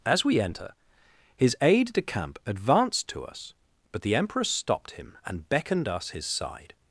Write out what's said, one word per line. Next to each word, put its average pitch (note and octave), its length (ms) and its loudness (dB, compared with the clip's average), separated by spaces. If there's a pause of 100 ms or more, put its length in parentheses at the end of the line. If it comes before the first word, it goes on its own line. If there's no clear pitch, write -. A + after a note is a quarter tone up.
As D#3+ 200 2
we C4+ 140 4
enter, - 340 -4 (640)
his B2+ 240 4
aide A#3 320 4
de F#3+ 80 2
camp D2+ 440 -6
advanced B2 640 2
to - 140 -10
us, - 300 -14 (380)
but G#2+ 100 -4
the G#2 140 2
Emperor G#3 280 0
stopped - 480 -2
him - 340 -16
and E2 240 -8
beckoned D#3+ 380 0
us F2+ 220 -4
his D#2+ 160 -8
side. - 480 -8 (160)